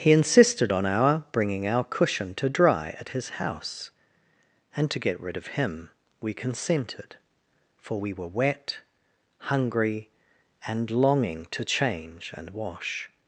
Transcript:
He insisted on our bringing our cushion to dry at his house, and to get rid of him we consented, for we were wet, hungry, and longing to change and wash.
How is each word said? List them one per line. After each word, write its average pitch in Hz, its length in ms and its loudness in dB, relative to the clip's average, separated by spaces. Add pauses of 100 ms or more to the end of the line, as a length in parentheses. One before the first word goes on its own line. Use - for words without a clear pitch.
He 156 100 6
insisted 156 600 6
on 95 140 2
our 131 480 2
bringing 101 340 0
our 120 160 2
cushion 98 520 -2
to 135 140 -2
dry 127 520 2
at - 80 -14
his - 220 -6
house, - 600 -8 (840)
and 147 140 0
to - 60 -4
get 98 220 0
rid 90 160 -8
of 90 120 -8
him 85 420 -4 (320)
we 107 120 -2
consented, - 840 -4 (640)
for 110 180 -6
we 101 140 -4
were 90 160 -8
wet, 127 480 -2 (600)
hungry, 110 720 0 (560)
and 113 240 -2
longing 117 640 2
to - 140 -6
change 85 720 -4
and 82 140 -12
wash. 98 600 -8 (160)